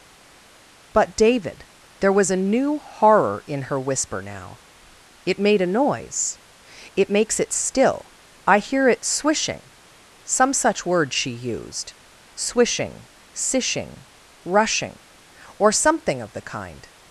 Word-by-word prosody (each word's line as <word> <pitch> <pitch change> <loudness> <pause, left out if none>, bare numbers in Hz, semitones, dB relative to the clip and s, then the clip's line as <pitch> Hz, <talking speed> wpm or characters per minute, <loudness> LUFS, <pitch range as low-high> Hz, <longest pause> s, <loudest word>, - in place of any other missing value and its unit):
"But, 205 -4 +2
David," 230 +3 +1 0.3
there 195 0 +4
was 200 -1 +3
a 190 - +1
new 240 +11 0
horror 215 - +3
in 140 -3 -7
her 140 +1 -4
whisper 130 -7 -3
now 100 -2 -16 0.6
"it 185 +2 -2
made 205 -1 +3
a - - +2
noise. 250 +10 -1 0.6
It 195 +1 +2
makes 210 +1 +1
it 455 - -2
still. - - +1 0.3
I 185 +2 +7
hear 265 +6 +1
it 230 - +2
swishing." 305 0 -1 0.5
Some 260 +1 +2
such 235 -8 +1
word 170 -7 0
she 135 - 0
used 120 -2 -9 0.4
swishing, 240 0 -1 0.3
sishing, 260 -3 -2 0.4
rushing, 210 +5 +1 0.6
or 215 +1 +5
something 310 +7 +2
of - - -14
the - - -12
kind. - - -13
205 Hz, 125 wpm, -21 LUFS, 175-245 Hz, 0.6 s, I